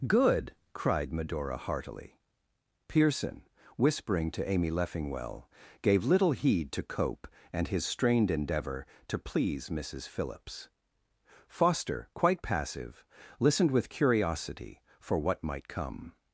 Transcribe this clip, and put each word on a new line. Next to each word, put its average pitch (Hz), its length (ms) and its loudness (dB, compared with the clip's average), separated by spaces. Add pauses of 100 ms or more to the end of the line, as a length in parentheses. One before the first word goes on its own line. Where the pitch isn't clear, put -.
"Good!" 196 480 2 (180)
cried 76 400 0
Medora 76 440 -4
heartily. 65 600 -8 (680)
Pearson, - 560 2 (340)
whispering 95 540 2
to - 180 -4
Amy 87 220 2
Leffingwell, 69 760 -4 (360)
gave 101 200 4
little 175 280 4
heed 101 400 2
to - 100 -4
Cope - 460 -4 (260)
and 87 140 0
his 90 180 -2
strained 120 460 2
endeavor 71 560 -2 (220)
to - 100 -2
please 87 500 -2
Missus 73 380 -6
Phillips. - 600 -8 (800)
Foster, 165 680 0
quite 180 260 2
passive, 69 640 -4 (340)
listened 147 300 6
with 127 220 2
curiosity 85 920 0 (200)
for - 160 0
what 82 260 0
might 71 240 -6
come. - 460 -8 (200)